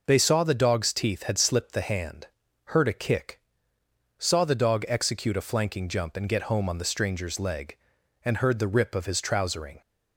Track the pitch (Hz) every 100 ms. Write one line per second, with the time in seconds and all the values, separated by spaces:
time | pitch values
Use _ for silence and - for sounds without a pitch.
0 | - 135 - 160 165 123 123 117 - -
1 | 117 90 - 104 - 120 - 107 - 101
2 | 80 73 - _ _ _ - 160 127 -
3 | - 107 - - _ _ _ _ _ _
4 | _ _ - 175 165 123 120 110 107 120
5 | - 117 113 95 - 113 107 95 90 95
6 | 85 95 98 107 - 110 95 85 85 -
7 | 104 90 90 - 98 78 71 - _ _
8 | _ _ 120 110 131 113 104 113 110 95
9 | 95 90 - 104 92 82 76 73 _ _
10 | _